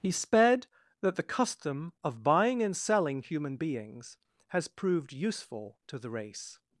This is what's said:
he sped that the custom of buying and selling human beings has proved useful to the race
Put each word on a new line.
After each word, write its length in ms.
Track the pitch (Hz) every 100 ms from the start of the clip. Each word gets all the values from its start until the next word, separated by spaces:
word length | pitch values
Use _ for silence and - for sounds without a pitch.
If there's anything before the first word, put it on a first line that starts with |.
he 80 | 190
sped 560 | - - 220 233 254 - _ _ _
that 140 | 190
the 80 | 180
custom 680 | - - 247 - 151 139 170 _
of 200 | 156 113
buying 400 | 113 160 226 247
and 120 | 214
selling 460 | 180 - 214 156 135
human 340 | - 156 147
beings 640 | 131 160 123 107 120 - - _ _ _
has 180 | 180 -
proved 460 | - 190 175 135
useful 640 | 135 214 - - 113 104 _ -
to 120 | 131
the 100 | 117
race 480 | 113 107 101 - - _ _